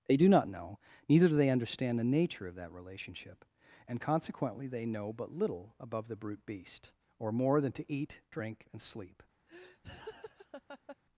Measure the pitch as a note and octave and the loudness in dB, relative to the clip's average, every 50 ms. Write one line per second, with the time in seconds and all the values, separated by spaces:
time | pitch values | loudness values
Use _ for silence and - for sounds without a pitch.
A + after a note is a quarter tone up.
0 | _ - C3+ C#3 E3+ G3 G3 D3+ - F#2+ G2 F2+ E2+ E2+ G#2 - _ - - - | _ 4 6 8 8 8 8 8 6 2 -8 -8 -8 -10 -12 -14 _ -20 -20 -20
1 | _ - C#3+ E3 F3+ F3 D3+ D3 C#3+ C3+ C3 B2 A#2 - - - C3 B2 A#2+ A#2 | _ 6 8 8 8 8 8 6 6 6 4 2 0 -2 -4 -4 -2 0 0 2
2 | A#2 B2 C3+ D#3 F3 E3 - - G2+ F2+ F2 F#2 F2 E2+ E2+ F2+ F2+ F#2 F#2+ G2 | 2 2 4 2 2 0 -2 -10 -12 -12 -10 -10 -12 -12 -12 -14 -14 -14 -14 -12
3 | - - F#2+ - - G2 F#2+ _ - _ _ _ _ - - - - - A#2+ A#2 | -12 -12 -14 -14 -16 -16 -20 _ -20 _ _ _ _ -20 -20 -20 -10 -8 -8 -4
4 | - - D3+ E3 - - - - D3+ B2 G2+ - C#3 C3 B2+ A#2 A#2 A#2 A2 G#2 | 0 2 0 2 0 -4 -4 -2 -2 -2 -2 -6 -8 -6 -6 -4 -4 -4 -4 -4
5 | G#2 G#2+ A2 A2+ A2+ - C#3 E3 G#3+ G3 G2+ F2 F#2 A2 _ _ C3+ A#2+ A2+ A2 | -4 -6 -6 -6 -8 -8 -4 -4 -2 -2 -2 -8 -10 -16 _ _ -10 -6 -6 -6
6 | A2 A#2 A2+ G#2 A2+ G#2 G#2 - _ - G#2+ F#2+ F2 - - - - - _ _ | -6 -6 -10 -8 -8 -10 -10 -10 _ -10 -10 -10 -10 -16 -18 -18 -20 -20 _ _
7 | _ _ _ _ A#2 A2 A2 A#2+ B2+ C3+ C#3 D3+ C#3+ C3 - - D3+ - D3+ C#3 | _ _ _ _ -4 -2 0 2 2 4 4 2 2 0 -4 -6 -8 -6 -6 -6
8 | D3+ - - - _ _ - - A2 A2 A2 _ - _ - A2 - - - A#2 | -6 -8 -10 -20 _ _ -8 -8 -6 -6 -8 _ -16 _ -16 -14 -12 -10 -10 -12
9 | F#2+ F2+ - _ - _ _ _ _ _ E4 F4 F#4 F#4 - _ _ - - - | -12 -14 -18 _ -20 _ _ _ _ _ -20 -20 -20 -20 -20 _ _ -18 -16 -14
10 | - A4 - - - G#4+ _ _ - _ - C#4 _ _ C#4+ - _ - C#4 _ | -14 -16 -14 -14 -18 -18 _ _ -20 _ -18 -20 _ _ -20 -18 _ -18 -20 _
11 | _ _ _ | _ _ _